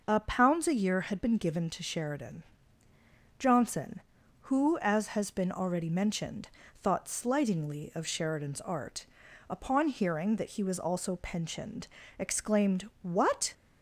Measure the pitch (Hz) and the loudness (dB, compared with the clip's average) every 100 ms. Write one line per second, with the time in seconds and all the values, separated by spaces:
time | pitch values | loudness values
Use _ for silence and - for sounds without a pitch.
0 | - 214 - - 254 330 330 254 190 185 | 2 0 0 4 6 6 2 2 2 2
1 | - 196 233 220 175 160 165 - 165 170 | 0 -2 0 2 2 0 -4 -4 -6 -4
2 | 151 147 117 165 - _ _ _ - _ | -4 -6 -10 -14 -18 _ _ _ -20 _
3 | - - - - 262 240 233 165 - - | -20 -20 -20 0 6 6 6 -2 -6 -14
4 | _ _ _ _ - 269 285 339 208 214 | _ _ _ _ -2 2 4 2 2 2
5 | 208 214 196 - 185 - 185 175 165 170 | 0 -4 -2 -2 -2 -2 -2 -2 -2 0
6 | 214 - 156 - - - - - 202 180 | 0 0 -6 -8 -14 -18 -20 -4 0 0
7 | - - 165 277 254 165 147 147 151 165 | -2 -6 0 2 2 0 -2 -6 -8 -8
8 | 160 - 160 156 143 143 - 165 - - | -6 -4 -2 -2 -4 -8 -6 -6 -6 -12
9 | - - - - - 185 - 262 311 247 | -16 -20 -20 -20 -12 -10 0 2 2 2
10 | 185 156 190 214 175 - 190 180 165 180 | 0 0 0 0 -2 -4 -2 -2 -2 -2
11 | - 180 - 170 160 - - - - - | -2 -6 -4 -6 -6 -6 -8 -10 -12 -18
12 | - - 190 - - 208 202 185 208 _ | -20 -8 -4 -4 2 4 4 2 -4 _
13 | 180 175 294 554 - - _ _ | -2 2 2 2 -4 -8 _ _